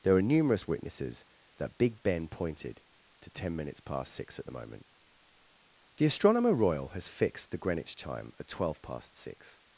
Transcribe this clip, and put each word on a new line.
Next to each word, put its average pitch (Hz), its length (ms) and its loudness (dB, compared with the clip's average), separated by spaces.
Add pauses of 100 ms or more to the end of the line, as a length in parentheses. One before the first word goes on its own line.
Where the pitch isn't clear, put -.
There 95 120 8
are 95 60 6
numerous 131 460 4
witnesses - 580 -4 (320)
that - 200 -6
Big 117 240 2
Ben 85 260 0
pointed 78 540 -6 (380)
to - 100 -18
ten 85 260 -4
minutes 76 240 -6
past 67 340 -4
six - 260 -6
at - 80 -10
the 62 60 -10
moment. 55 340 -12 (1120)
The 151 80 4
Astronomer 226 480 6
Royal 87 360 2
has - 200 -6
fixed - 420 -2
the - 60 -6
Greenwich 85 400 -4
time 57 420 -8
at - 80 -10
twelve 82 340 -2
past - 360 -12
six. - 420 -14 (180)